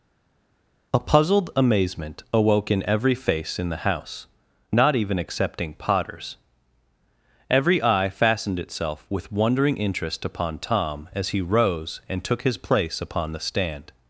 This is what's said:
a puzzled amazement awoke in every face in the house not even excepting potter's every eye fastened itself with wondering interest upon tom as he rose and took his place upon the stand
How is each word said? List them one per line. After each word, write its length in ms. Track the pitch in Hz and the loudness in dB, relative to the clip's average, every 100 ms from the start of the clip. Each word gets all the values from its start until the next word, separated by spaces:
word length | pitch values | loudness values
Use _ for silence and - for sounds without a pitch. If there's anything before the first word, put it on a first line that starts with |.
| _ _ _ _ _ _ _ _ _ | _ _ _ _ _ _ _ _ _
a 60 | 233 | 0
puzzled 520 | - 151 156 202 175 | 6 4 6 2 2
amazement 680 | - 127 104 92 - 78 - - | 2 4 4 2 -2 -10 -10 -2
awoke 360 | 110 107 104 101 | 2 4 4 2
in 140 | 98 | 0
every 320 | 92 107 127 | 2 0 0
face 440 | 123 - 80 80 - | 0 0 0 -4 -4
in 100 | 87 | -4
the 160 | 80 | -2
house 420 | 104 80 - - - _ _ _ _ | -2 -2 -6 -18 -18 _ _ _ _
not 200 | 113 139 | 2 4
even 260 | 135 101 92 | 2 0 -2
excepting 540 | 82 - 95 - 82 | -4 -2 -2 -2 -8
potter's 600 | - - 95 85 - - - _ _ _ _ _ _ _ _ _ _ _ | -6 0 0 -2 -10 -16 -18 _ _ _ _ _ _ _ _ _ _ _
every 320 | 135 143 185 | 0 2 2
eye 280 | 120 98 95 | 2 2 0
fastened 500 | - 113 110 - 87 | 2 2 2 -2 -4
itself 460 | 85 - 80 76 _ | -6 -4 -4 -4 _
with 220 | 98 - | -6 -4
wondering 460 | 98 110 127 143 139 | 0 2 2 0 0
interest 480 | 101 92 82 - | -2 -2 -6 -6
upon 340 | 90 - 85 78 | -8 -4 -4 -6
tom 480 | - 110 80 73 82 | -2 -2 -2 -6 -8
as 160 | 101 95 | -8 -4
he 100 | 101 | -4
rose 600 | 87 110 110 82 80 - - | 0 2 2 -2 -8 -14 -8
and 160 | 95 | -6
took 160 | - 120 | -2 -2
his 160 | 135 113 | -2 -4
place 420 | - 120 82 - | 0 0 0 -6
upon 320 | 82 92 78 | -6 -4 -4
the 80 | 78 | -6
stand 540 | - 98 87 71 76 _ | -6 -4 -4 -6 -14 _